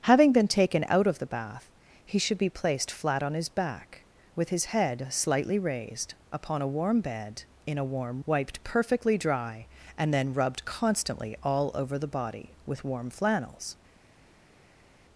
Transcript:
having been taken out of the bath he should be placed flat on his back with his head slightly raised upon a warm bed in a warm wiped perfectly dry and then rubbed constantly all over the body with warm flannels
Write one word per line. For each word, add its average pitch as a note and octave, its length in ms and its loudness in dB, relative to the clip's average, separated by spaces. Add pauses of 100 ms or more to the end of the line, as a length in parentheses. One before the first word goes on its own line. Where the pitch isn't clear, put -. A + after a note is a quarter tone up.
having C4+ 260 10
been A#3 160 6
taken F3+ 400 4
out F#3+ 180 4
of F#3 140 0
the - 80 -6
bath A#2 400 -8 (360)
he - 140 -2
should F#3+ 220 0
be F#3+ 100 2
placed D3+ 400 -2
flat C#3 320 -2
on D3 140 -2
his D#3+ 140 -4
back - 560 -6 (300)
with E3+ 140 -2
his F3 160 0
head C3+ 460 0
slightly D3+ 480 0
raised C3+ 560 -6 (160)
upon D3+ 280 -4
a C#3 80 -2
warm F3 340 0
bed A2 420 -8 (240)
in D3+ 100 -4
a C#3 80 -2
warm C3 400 -6
wiped D3 400 -2
perfectly A#3 520 2
dry A#2+ 500 -2 (300)
and D#3 160 2
then C3+ 200 2
rubbed C3 320 0
constantly - 760 -2
all C#3 320 0
over C#3 220 -4
the C#3+ 120 -4
body A#2+ 460 -6 (100)
with C#3 180 -6
warm B2 260 -4
flannels F#3+ 680 -2 (1400)